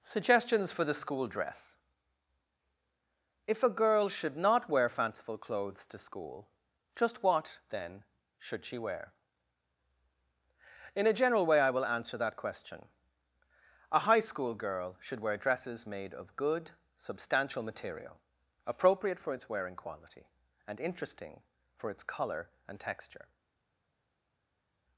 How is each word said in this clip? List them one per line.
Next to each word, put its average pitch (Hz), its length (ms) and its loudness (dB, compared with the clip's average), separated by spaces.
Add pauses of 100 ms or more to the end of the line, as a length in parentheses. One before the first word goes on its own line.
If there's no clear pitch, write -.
Suggestions 220 680 4
for 170 120 0
the 147 120 2
School 131 320 -2
Dress - 500 -6 (1700)
If 214 160 0
a 254 80 4
girl 214 400 4
should 151 260 -4
not 214 320 4
wear 127 220 4
fanciful 113 480 -4
clothes 101 480 -6
to - 140 -14
school 82 500 -12 (460)
just 233 280 0
what, 170 360 0 (100)
then, 95 340 -8 (340)
should - 280 -8
she 127 120 -8
wear? 101 360 -6 (1800)
In 202 100 2
a 220 80 8
general 233 320 4
way 156 140 8
I 135 100 6
will 131 160 2
answer 117 320 -2
that 110 180 0
question. - 500 -8 (1040)
A 156 80 6
high 214 200 8
school 131 360 -2
girl 95 440 -4
should 127 200 -8
wear 104 180 0
dresses 123 480 -2
made 98 300 -8
of 90 200 -14
good, 160 360 -2 (260)
substantial 131 680 -2
material, 110 540 -10 (480)
appropriate 190 540 2
for 147 160 -4
its - 140 -14
wearing 92 260 -4
quality - 560 -14 (360)
and 104 120 -8
interesting 139 640 -8 (340)
for 110 160 -6
its - 120 -12
color 87 460 -6 (180)
and 101 120 -14
texture. - 520 -10 (1700)